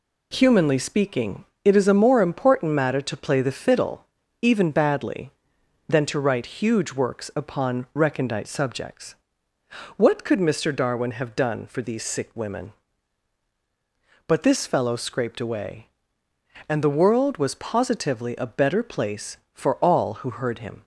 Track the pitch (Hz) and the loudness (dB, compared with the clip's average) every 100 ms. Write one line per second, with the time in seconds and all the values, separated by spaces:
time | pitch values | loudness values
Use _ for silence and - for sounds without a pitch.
0 | _ _ _ - 262 220 156 135 - 208 | _ _ _ 2 6 6 4 0 0 -2
1 | 196 - 107 - - _ 202 202 190 202 | 0 -2 -6 -8 -16 _ 4 6 6 6
2 | 220 254 175 165 262 262 165 147 131 131 | 6 4 2 2 2 2 2 0 0 -2
3 | 139 139 - 135 131 - - 240 98 - | -4 -10 0 0 0 -2 0 2 0 -6
4 | _ _ _ _ 233 214 170 151 147 143 | _ _ _ _ 0 2 2 2 0 0
5 | 107 - 135 _ _ _ _ _ - 160 | -4 -8 -12 _ _ _ _ _ 0 0
6 | 147 151 139 127 117 - 208 233 143 131 | 0 -2 0 -2 -6 -4 0 2 0 -2
7 | 123 - - - - - 131 123 123 143 | -4 -4 -8 -8 -6 -4 -2 -2 -6 0
8 | 156 - 127 110 - - 135 - - _ | 0 0 -4 -4 -6 -4 -4 -6 -12 _
9 | - - _ _ _ _ _ - - - | -20 -20 _ _ _ _ _ -20 -18 2
10 | 233 415 - 196 165 147 160 139 123 120 | 4 4 0 2 2 0 -4 -2 -2 -2
11 | 120 117 120 113 127 107 101 - 120 110 | -4 -4 -6 -2 -2 -2 -8 -8 -8 -8
12 | - - - - 107 92 90 _ _ _ | -6 -6 -8 -8 -8 -8 -12 _ _ _
13 | _ _ _ _ _ _ _ _ _ _ | _ _ _ _ _ _ _ _ _ _
14 | _ _ - 160 262 269 - 151 120 117 | _ _ 0 2 4 2 0 0 0 -2
15 | - - 117 - 117 110 98 104 - _ | -4 -4 -4 -4 -6 -6 -8 -12 -20 _
16 | _ _ _ _ _ - - 151 147 143 | _ _ _ _ _ -20 -4 0 2 4
17 | 190 233 277 254 139 - - 226 254 233 | 4 4 0 0 -4 -4 -2 -2 0 -2
18 | 151 117 120 - 127 - 139 185 240 - | -2 -4 -6 -6 -8 0 0 0 -4 -4
19 | 107 104 - - _ - 143 127 170 160 | -4 -6 -12 -16 _ -4 -4 2 2 4
20 | 101 107 131 110 127 113 104 92 | 0 -4 -8 -6 -6 -6 -10 -14